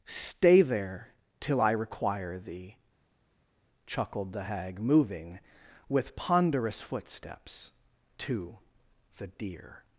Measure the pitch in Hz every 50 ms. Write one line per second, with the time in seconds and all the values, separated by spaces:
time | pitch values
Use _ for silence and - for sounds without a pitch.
0 | _ - - - - - - _ - 175 180 190 175 127 120 104 98 95 95 -
1 | - - _ _ _ _ _ _ - - 143 123 113 110 113 107 110 - - -
2 | 120 104 101 101 92 87 90 92 101 98 85 90 92 95 110 _ _ _ _ _
3 | _ _ _ _ _ _ _ _ _ _ _ _ _ _ _ _ _ - - 139
4 | 107 - - 107 98 95 92 104 95 95 107 95 90 95 90 95 107 123 147 160
5 | 143 98 98 90 165 - 90 - _ _ - - - - - - _ - 135 139
6 | 127 - - - - - 175 180 180 170 147 131 113 110 107 - - - 135 113
7 | - - - - - 87 85 - _ - - - - - _ _ _ _ _ _
8 | _ _ _ - - - 127 104 87 87 107 101 _ _ _ _ _ _ _ _
9 | _ _ _ - 104 90 - - 110 95 87 78 - - - - _ _ _